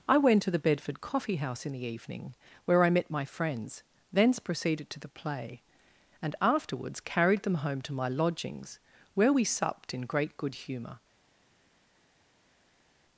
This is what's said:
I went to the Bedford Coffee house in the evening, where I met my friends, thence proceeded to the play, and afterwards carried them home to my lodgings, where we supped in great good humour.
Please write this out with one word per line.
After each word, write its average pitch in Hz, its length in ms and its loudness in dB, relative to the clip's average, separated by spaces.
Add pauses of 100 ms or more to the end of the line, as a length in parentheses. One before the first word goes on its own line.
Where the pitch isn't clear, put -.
I 269 100 6
went 240 260 6
to - 80 -2
the 170 80 0
Bedford 147 420 0
Coffee 226 360 -4
house 135 300 -6
in 143 60 -4
the 127 140 -6
evening, 117 480 -8 (320)
where 175 180 6
I 170 60 6
met 175 200 2
my 143 160 -2
friends, 135 580 -6 (280)
thence 233 280 4
proceeded 156 500 -2
to 151 100 -10
the 143 100 -14
play, 127 520 -8 (600)
and 151 180 -4
afterwards 185 600 -2
carried 190 440 2
them 190 120 0
home 139 280 -4
to 143 100 -8
my 127 140 -2
lodgings, 135 720 -4 (360)
where 233 180 6
we 269 140 4
supped - 500 -4
in 127 80 -4
great 147 340 -2
good 139 180 -4
humour. 123 440 -10 (2250)